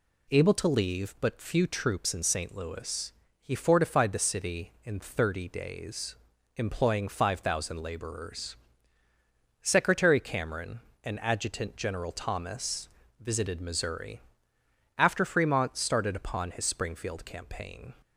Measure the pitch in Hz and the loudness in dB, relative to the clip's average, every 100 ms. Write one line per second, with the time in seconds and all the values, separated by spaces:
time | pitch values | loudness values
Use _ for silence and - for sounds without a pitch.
0 | _ _ _ 143 175 - 180 127 95 90 | _ _ _ 6 6 6 4 4 2 0
1 | 98 - 113 - - 165 180 - 127 95 | -4 -2 -2 -2 0 2 2 0 0 0
2 | - 90 85 95 85 98 85 87 - - | -2 -2 0 -2 -4 -8 -8 -8 -6 -6
3 | - _ _ _ - 131 - 170 160 143 | -8 _ _ _ -6 0 6 6 6 4
4 | 117 98 - 98 92 85 85 _ - 98 | 2 2 0 0 -4 -6 -8 _ -8 -8
5 | - - 110 92 87 92 92 90 85 - | -4 2 2 0 -6 -8 -8 -10 -10 -8
6 | - - _ _ _ - 110 - 123 104 | -10 -12 _ _ _ -4 -2 2 4 4
7 | 101 - 104 90 - 80 - 82 80 82 | -2 2 2 2 -2 -2 -4 -6 -6 -8
8 | 82 82 85 - - - _ _ _ _ | -8 -10 -12 -10 -12 -14 _ _ _ _
9 | _ _ _ _ _ _ - 190 - 180 | _ _ _ _ _ _ 2 4 4 4
10 | 180 139 - 95 80 80 90 117 - _ | 6 6 2 -6 -4 -6 -8 -12 -16 _
11 | 120 104 113 113 110 - 104 - 107 95 | -6 -4 0 0 -2 -4 -8 -4 -4 -2
12 | 87 - - 92 87 113 - - - - | -6 -4 -4 -2 -4 -6 -6 -6 -10 -20
13 | _ _ 107 113 95 85 87 85 87 82 | _ _ -4 -2 -2 -4 -4 -4 -4 -6
14 | 107 - - _ _ _ _ _ _ - | -10 -14 -18 _ _ _ _ _ _ 2
15 | 165 - 185 175 160 139 127 - - 120 | 2 4 0 2 4 4 2 -2 0 2
16 | 101 95 - 95 87 - - - 85 85 | 2 -4 -4 -4 -4 -4 -4 -2 -4 -4
17 | 92 82 - 87 85 - 95 50 127 - | -8 -8 -12 -14 -12 -10 -10 -12 -16 -18
18 | _ | _